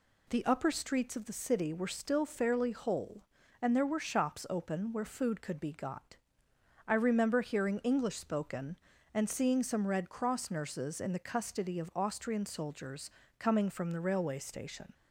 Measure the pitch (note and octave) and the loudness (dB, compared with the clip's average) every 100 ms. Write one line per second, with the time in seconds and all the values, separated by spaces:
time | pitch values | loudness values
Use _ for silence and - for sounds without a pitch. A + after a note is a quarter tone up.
0 | _ _ _ A#3+ - B3+ D#4+ - - C4 | _ _ _ -2 2 4 2 0 0 0
1 | B3 A#3+ G#3+ - - A3+ D#3 E3 F#3 - | 0 -6 -8 -8 0 2 2 -2 -4 -4
2 | - D4 D4+ - A#3 A#3+ B3 G#3+ - F3 | 0 0 0 0 2 2 0 -2 0 0
3 | - - _ _ _ _ A#3+ B3 C#4 D#4 | -2 -12 _ _ _ _ 2 4 2 0
4 | - G#3+ D3 - - F#3 - E3 A3 A3 | 0 2 2 -2 -4 -4 -2 -4 -2 -4
5 | G#3+ - B3 G#3+ - D#3+ D#3 D#3 C#3 - | -6 -2 0 0 -4 -4 -4 -6 -8 -8
6 | _ - _ _ _ _ _ _ - A3 | _ -20 _ _ _ _ _ _ 2 4
7 | B3 A#3 A3+ B3 - G#3 G3 G3+ A#3+ C#4 | 6 6 6 4 2 2 2 2 2 2
8 | A3+ - - D3 D3+ B2+ C3+ F3 _ _ | 2 -2 -4 -4 -2 -6 -6 -10 _ _
9 | _ G#3+ G#3+ - B3+ B3+ A#3+ A3 G3 F#3+ | _ 0 0 2 4 4 2 0 2 0
10 | F3+ - B3 B3+ - E3 D3 - C3+ E3 | -2 -2 0 0 -2 -4 -4 -4 -4 -2
11 | - F3+ - A#3+ - - F#3 F3 D#3+ - | -2 -2 -2 -4 -2 -4 -2 -4 -4 -2
12 | G3+ - - G#3+ G3+ - D3+ C#3+ C#3 C#3 | -2 -2 -4 -2 -4 -4 -6 -6 -10 -10
13 | - - _ _ A3+ G#3+ G3+ - E3+ E3+ | -12 -18 _ _ 2 4 2 -2 -4 0
14 | F3+ F#3+ E3 C3+ - - - - - - | 0 2 0 -4 -8 -10 -10 -12 -16 -20
15 | _ | _